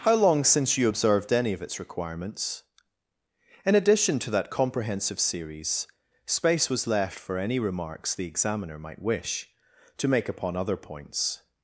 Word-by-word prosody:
"How 225 Hz, 0 st, +5 dB
long 180 Hz, -9 st, +5 dB
since 135 Hz, -1 st, +6 dB
you 120 Hz, -3 st, +4 dB
observed 105 Hz, -1 st, +2 dB
any 120 Hz, -3 st, +2 dB
of 95 Hz, -, -6 dB
its -, -, -6 dB
requirements?" 85 Hz, +4 st, -6 dB, 1.0 s
In 195 Hz, +2 st, +6 dB
addition 205 Hz, -5 st, +5 dB
to 115 Hz, -, -5 dB
that 105 Hz, -, -1 dB
comprehensive 110 Hz, -7 st, -2 dB
series, 80 Hz, -2 st, -1 dB, 0.4 s
space 165 Hz, -3 st, +2 dB
was 125 Hz, -2 st, -1 dB
left 100 Hz, -4 st, -1 dB
for 95 Hz, -, -7 dB
any 110 Hz, +8 st, -1 dB
remarks 90 Hz, -7 st, -3 dB
the 95 Hz, -, -6 dB
examiner 90 Hz, -1 st, -2 dB
might 80 Hz, +1 st, -14 dB
wish, -, -, -3 dB, 0.5 s
to 140 Hz, -, -1 dB
make 125 Hz, -6 st, +1 dB
upon 90 Hz, -2 st, -5 dB
other 95 Hz, +1 st, -2 dB
points. 75 Hz, -2 st, -4 dB
105 Hz, 155 wpm, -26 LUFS, 90-130 Hz, 1.0 s, since